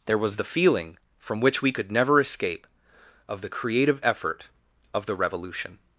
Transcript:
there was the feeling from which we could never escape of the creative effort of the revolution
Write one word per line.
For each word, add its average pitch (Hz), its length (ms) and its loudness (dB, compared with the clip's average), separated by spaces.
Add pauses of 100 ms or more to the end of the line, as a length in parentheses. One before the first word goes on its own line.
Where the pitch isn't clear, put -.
there 110 100 4
was 104 200 0
the 107 60 -4
feeling 101 540 2 (200)
from 110 220 -6
which 135 220 2
we 135 100 2
could 101 200 -6
never 131 280 4
escape 92 460 -4 (640)
of 101 140 -8
the 101 80 -10
creative 131 520 0
effort 113 460 -2 (460)
of 104 120 -4
the 101 100 -4
revolution 90 640 -6 (180)